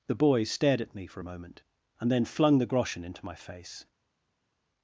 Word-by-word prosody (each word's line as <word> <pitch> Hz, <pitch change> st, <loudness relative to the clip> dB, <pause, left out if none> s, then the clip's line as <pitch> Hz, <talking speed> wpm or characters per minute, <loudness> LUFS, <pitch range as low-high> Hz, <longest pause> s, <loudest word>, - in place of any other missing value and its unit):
The -, -, -2 dB
boy 140 Hz, -6 st, +3 dB
stared 130 Hz, +2 st, 0 dB
at 115 Hz, -, -11 dB
me 95 Hz, -3 st, -12 dB
for 95 Hz, -, -16 dB
a 90 Hz, -, -11 dB
moment, 90 Hz, 0 st, -16 dB, 0.4 s
and 120 Hz, -, -1 dB
then 125 Hz, -2 st, +2 dB
flung 150 Hz, +2 st, +3 dB
the 125 Hz, -, 0 dB
groschen 120 Hz, -9 st, -3 dB
into 90 Hz, +1 st, -14 dB
my -, -, -11 dB
face. 90 Hz, +1 st, -16 dB
115 Hz, 200 wpm, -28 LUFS, 90-130 Hz, 0.4 s, boy